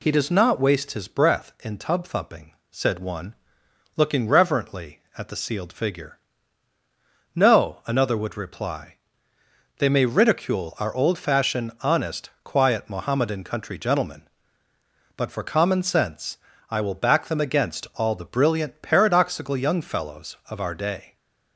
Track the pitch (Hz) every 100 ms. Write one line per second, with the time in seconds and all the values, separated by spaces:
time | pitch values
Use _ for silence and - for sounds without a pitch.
0 | 156 147 139 180 240 208 135 143 - 110
1 | 92 - 160 - - _ 117 101 - 175
2 | - 101 80 80 78 _ _ - 120 90
3 | 92 85 92 - _ _ _ _ _ -
4 | 151 135 113 147 175 135 98 92 80 -
5 | _ - 107 - - 107 90 - 110 87
6 | 78 - _ _ _ _ _ _ _ _
7 | _ _ _ 165 208 208 90 - - 120
8 | 131 113 107 107 92 - 95 80 - _
9 | _ _ _ _ _ _ _ _ 139 139
10 | 127 131 226 - - 104 82 - 107 127
11 | 147 180 - 139 131 127 117 - 135 160
12 | 90 - - _ - 139 131 113 - 95
13 | - 139 110 98 92 117 - 92 120 143
14 | 90 71 _ _ _ _ _ _ _ _
15 | _ - 117 - - 156 180 185 180 170
16 | 95 80 - - _ _ _ 110 104 92
17 | 117 151 - 156 143 147 101 - - -
18 | 113 95 85 127 147 160 156 _ - 165
19 | 208 175 - - 143 139 135 180 - 90
20 | 76 76 78 - - 101 92 82 101 98
21 | - _ _ _ _